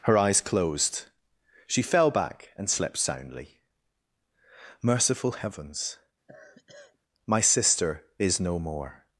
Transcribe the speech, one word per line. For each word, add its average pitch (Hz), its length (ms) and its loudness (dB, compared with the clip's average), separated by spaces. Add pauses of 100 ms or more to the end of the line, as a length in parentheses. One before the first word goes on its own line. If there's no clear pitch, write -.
Her 110 120 6
eyes 101 240 4
closed, 85 640 0 (600)
she - 160 0
fell 165 260 4
back 104 480 -2
and 98 140 -6
slept - 280 -2
soundly. 64 640 -6 (1200)
"Merciful 123 520 0
Heavens! - 640 -10 (1300)
my 107 140 0
sister 87 640 0 (160)
is 95 200 0
no 87 200 -2
more!" 76 480 -10 (120)